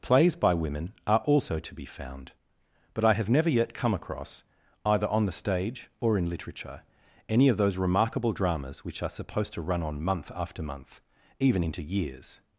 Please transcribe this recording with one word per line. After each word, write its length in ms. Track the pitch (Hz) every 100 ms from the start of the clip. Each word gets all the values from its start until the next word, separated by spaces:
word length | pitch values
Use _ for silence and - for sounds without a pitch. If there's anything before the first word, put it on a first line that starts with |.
Plays 340 | - 131 170
by 180 | - 104
women 400 | 85 80 73 87 -
are 140 | - 110
also 400 | - 147 - 82
to 160 | -
be 100 | 71
found; 480 | 69 - 67 67 65 _ _ _ _ _ _
but 120 | -
I 80 | 110
have 160 | 104 98
never 200 | 135 165
yet 240 | 123 117
come 200 | - 120
across, 500 | 95 - 69 69 - _ _ _ _
either 240 | 104 104 104
on 180 | 110
the 60 | 101
stage 580 | - - 92 98 131 - _
or 180 | 117 104
in 120 | 87
literature, 520 | 85 - - 67 71 _ _ _ _ -
any 180 | 113 135
of 100 | 98
those 200 | 101 90
remarkable 560 | 92 92 113 127 113
dramas 500 | 95 92 80 67 -
which 200 | 90 -
are 60 | 85
supposed 440 | - - 120 104
to 80 | -
run 220 | 80 87
on 180 | 80 73
month 300 | 82 92 -
after 280 | 87 85 -
month, 380 | 76 71 65 - _ _ _ _
even 240 | 135 95
into 200 | 85 78
years. 580 | 78 98 76 65 - - _